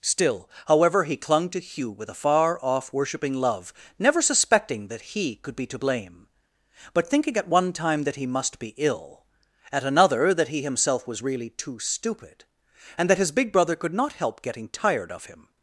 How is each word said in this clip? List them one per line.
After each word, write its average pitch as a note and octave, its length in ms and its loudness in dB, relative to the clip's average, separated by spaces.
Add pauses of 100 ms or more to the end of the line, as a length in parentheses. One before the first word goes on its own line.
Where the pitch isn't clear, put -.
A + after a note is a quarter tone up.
Still, B2 480 0 (160)
however, E3+ 380 6
he D3 120 -2
clung D#3 340 2
to F#3 100 -6
Hugh B2+ 320 -8
with G#2+ 180 -12
a A2 60 -14
far D#3+ 480 2
off, C3 280 -2
worshipping C#3 440 -4
love, A#2 360 -2 (280)
never D4 220 2
suspecting C3+ 680 0
that A2 260 -12
he D#3+ 220 -4
could - 200 -12
be B2+ 120 -6
to C3+ 100 -12
blame, G#2+ 500 -4 (680)
but E3+ 120 4
thinking C#4+ 300 0
at F#3+ 100 -2
one F3+ 240 4
time D#3 320 -2
that C#3 120 -2
he C#3 100 -6
must B2+ 320 -4
be A2 200 -10
ill, B2 480 -4 (460)
at C#3 120 -2
another C#3+ 500 4
that D#3+ 140 0
he C#3+ 160 -6
himself C3+ 440 -2
was A2+ 160 -8
really A#2+ 300 -4
too B2 300 -12
stupid, - 640 -8 (520)
and F3 140 2
that F#3 80 8
his E3 140 0
big A#3+ 180 2
brother E3+ 240 4
could E3 180 -4
not C4 200 -2
help - 280 -4
getting A2+ 280 -8
tired A2+ 420 -2
of F2 140 -14
him. - 240 -20 (140)